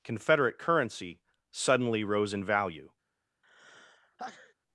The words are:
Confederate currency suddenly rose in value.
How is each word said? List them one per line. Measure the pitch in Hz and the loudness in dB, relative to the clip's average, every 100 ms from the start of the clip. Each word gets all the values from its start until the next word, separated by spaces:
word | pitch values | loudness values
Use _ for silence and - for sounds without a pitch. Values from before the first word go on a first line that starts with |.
Confederate | - 113 - 156 175 - | -8 -6 2 4 4 0
currency | - 165 117 - 90 85 _ _ _ | 0 2 0 -6 -14 -14 _ _ _
suddenly | - - 127 123 110 | -4 2 2 2 0
rose | 104 104 104 | 0 0 0
in | 101 | -2
value. | 95 104 98 78 73 _ _ _ _ _ _ _ - - - _ _ _ 247 - - _ _ | 0 0 0 -8 -18 _ _ _ _ _ _ _ -20 -20 -20 _ _ _ -18 -18 -20 _ _